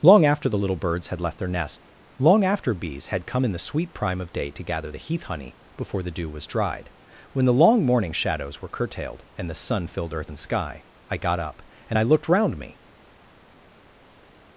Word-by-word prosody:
Long 185 0 +11
after 145 0 +3
the 105 - 0
little 100 -1 0
birds 85 0 -1
had 90 -1 -6
left 85 -3 -3
their 90 - -4
nest; 90 -4 -2 0.4
long 175 +10 +7
after 190 - +1
bees 80 -7 -4
had 90 -2 -4
come 130 +1 0
in 115 - +1
the 85 - -5
sweet 165 - +1
prime 95 0 -2
of 90 -2 -8
day 70 - -3
to - - -10
gather 75 - -4
the - - -10
heath 165 +1 -5
honey 70 -7 -9 0.2
before 95 - -5
the 90 - -6
dew 80 -2 -6
was 75 -1 -6
dried, - - -3 0.4
when 130 -1 +2
the 125 - +6
long 175 - +7
morning 120 -10 +2
shadows 70 -1 -2
were - - -9
curtailed, - - -6
and 85 -2 -6
the - - -6
sun 85 +2 +1
filled 85 -1 -6
earth 75 -1 -6
and 75 - -5
sky, - - -1 0.2
I - - -2
got 85 0 -1
up, 80 -2 -8 0.3
and 110 - +1
I 110 - +5
looked 155 +9 +4
round 190 +6 +3
me. - - -14
90 Hz, 215 wpm, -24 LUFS, 85-135 Hz, 0.4 s, Long